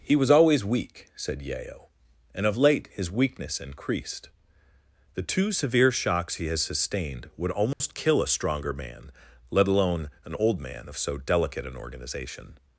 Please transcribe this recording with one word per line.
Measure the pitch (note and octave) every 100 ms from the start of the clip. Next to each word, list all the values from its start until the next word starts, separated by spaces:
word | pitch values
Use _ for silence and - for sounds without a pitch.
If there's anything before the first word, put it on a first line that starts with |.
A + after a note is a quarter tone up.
"He | -
was | C#3+ C3
always | D3 E3 D3
weak," | G2+ A#2+ - - -
said | - - C#2
Yeo, | C2+ B1+ B1 - - _ _ _ _
"and | - G#2
of | G#2
late | C#3+ D3 -
his | - F2
weakness | G#2 C3 - C#2+ -
increased. | C#2 C#2 - G2 - - - _ _ _ _ _ _ _ _
The | -
two | F2 - G3+
severe | G3+ C3 B2 B2+
shocks | B2 G#2+ F2 F2
he | - D#2+
has | D#2+
sustained | - D2+ - G2+ D#2 B1+ C#2 -
would | F2+
almost | G2+ A2+ - -
kill | - D#3 C#3
a | C#2
stronger | - E2+ D2 C#2+
man, | C#2 A#1+ A1+ A1 - - - -
let | F#2 F#2+
alone | G2 F2+ E2+ D2+ -
an | E2
old | E2 A2 F#2
man | C2 A#1+ A#1+
of | -
so | - C#2+
delicate | C2+ F2 D#2 - C2
an | B1
organization. | A#1 B1 B1 C#2+ C2 - G1+ - _